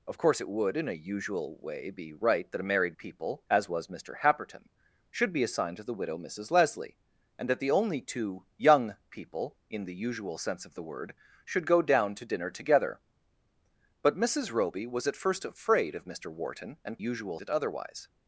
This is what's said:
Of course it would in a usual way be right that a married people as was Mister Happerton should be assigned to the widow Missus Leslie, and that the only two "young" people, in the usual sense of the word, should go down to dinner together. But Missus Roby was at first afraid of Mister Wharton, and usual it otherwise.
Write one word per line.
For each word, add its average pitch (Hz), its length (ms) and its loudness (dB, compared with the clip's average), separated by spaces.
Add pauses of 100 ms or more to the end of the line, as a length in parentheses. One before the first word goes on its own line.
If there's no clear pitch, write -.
Of - 100 -8
course 151 240 4
it - 80 -6
would 101 280 0
in 151 100 -2
a 104 60 -4
usual 87 640 -4
way 76 300 -8
be 82 240 -10
right 92 380 2
that 90 100 -4
a 95 60 -4
married 92 300 2
people 90 520 -8
as 104 180 4
was 85 220 -4
Mister - 320 -12
Happerton - 480 0 (400)
should 214 240 -2
be 151 80 0
assigned 92 360 -2
to 107 60 -14
the 117 100 -6
widow 87 220 -4
Missus 104 360 -10
Leslie, 160 480 2 (400)
and 120 100 -4
that 127 80 2
the 135 140 0
only 180 280 2
two 101 460 -4 (100)
"young" 123 420 6 (120)
people, 95 480 -8 (100)
in 101 180 -6
the 90 100 -8
usual 104 420 -4
sense 92 260 -4
of 90 120 -18
the 87 80 -8
word, 76 320 -10 (280)
should - 220 -2
go 175 160 6
down 123 320 4
to 120 120 -12
dinner 92 260 -2
together. 120 500 2 (1000)
But 143 120 6
Missus 233 360 -2
Roby 101 340 0
was 123 220 -2
at 139 80 -2
first - 280 -2
afraid 110 520 2
of 85 100 -8
Mister 87 240 -10
Wharton, 82 560 -8
and 110 160 -8
usual 107 420 -4
it - 80 -12
otherwise. 80 600 -4 (180)